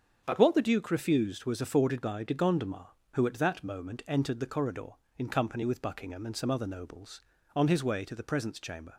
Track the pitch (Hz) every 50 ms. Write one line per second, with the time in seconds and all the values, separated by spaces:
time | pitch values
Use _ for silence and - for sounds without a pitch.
0 | _ _ _ _ _ - 160 - 226 330 339 320 233 226 233 214 - - 170 151
1 | - - 156 131 110 101 92 - - 127 117 104 131 - - 147 131 135 135 123
2 | - 110 104 104 113 - 143 139 175 185 180 156 120 95 92 92 90 - _ _
3 | _ _ - 135 123 120 123 117 151 180 180 - - 98 98 92 87 92 107 -
4 | - - 147 139 139 139 127 113 131 - - 151 143 123 90 - 101 101 - _
5 | _ _ _ - 127 117 - 139 120 110 - 120 117 120 123 - - 107 - -
6 | - 92 90 92 107 113 110 - - 120 131 123 113 95 92 92 90 85 82 85
7 | 92 - - - _ _ _ _ _ _ _ 143 147 147 175 151 131 123 110 95
8 | 98 - 117 110 110 - 156 143 113 110 - - - - 87 80 80 85 -